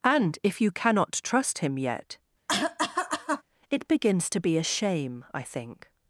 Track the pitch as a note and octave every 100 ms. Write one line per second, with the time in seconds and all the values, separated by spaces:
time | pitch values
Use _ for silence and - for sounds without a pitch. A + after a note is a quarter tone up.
0 | B3+ D4 F#3 - G3+ - G#3+ - A#3 G#3
1 | - - - B3 C4 - D3 C3+ C3 A#2
2 | - - _ _ - G3 C#4 - - -
3 | F4+ D#4 - C#4+ _ _ _ C#4 - -
4 | A3 F#3 - G#3 F3 D#3+ D#3+ - G#3 E3+
5 | C3+ B2 - - - C3+ A#2+ - - _